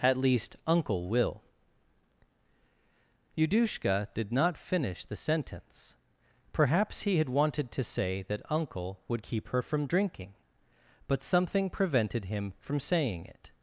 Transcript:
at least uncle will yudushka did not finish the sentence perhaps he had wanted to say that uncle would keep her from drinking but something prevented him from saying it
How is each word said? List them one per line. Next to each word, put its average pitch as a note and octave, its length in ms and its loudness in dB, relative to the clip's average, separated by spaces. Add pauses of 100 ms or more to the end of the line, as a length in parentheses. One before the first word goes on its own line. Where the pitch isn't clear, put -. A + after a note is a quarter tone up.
at B2+ 140 4
least B2+ 380 2 (100)
uncle G#2+ 440 0
will G#2+ 340 0 (1900)
yudushka D#3 800 2
did G#2+ 160 -2
not D3 260 2
finish B2+ 480 -2
the G#2+ 100 -8
sentence - 800 -4 (560)
perhaps D#3 500 2
he G3 160 2
had D#3 120 2
wanted C#3+ 420 0
to C3 120 -2
say F#2+ 400 -2
that G#2 260 -4
uncle G2+ 580 -4
would A#2 160 -2
keep - 280 -4
her B2+ 120 0
from D3 260 -2
drinking E3+ 460 -2 (760)
but C3+ 160 0
something F#3 460 2
prevented B2 560 0
him G2+ 340 -2
from D3 200 -2
saying B2+ 460 0
it - 260 -20 (120)